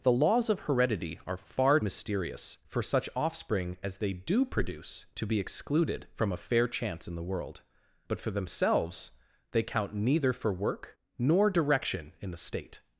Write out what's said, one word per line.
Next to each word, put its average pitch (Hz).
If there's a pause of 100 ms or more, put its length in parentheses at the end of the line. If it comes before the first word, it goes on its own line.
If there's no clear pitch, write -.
The 127
laws 185
of -
heredity 120
are 92
far 135
mysterious 98
for -
such -
offspring 101
as 98
they 98
do 202
produce - (100)
to 117
be 107
excluded 135
from 101
a 87
fair 120
chance 104
in 87
the 85
world, 85 (460)
but 107
for -
themselves, 98 (400)
they 113
count 104
neither 131
for 110
work 101 (220)
nor 175
direction 139
in 95
the 87
State. - (200)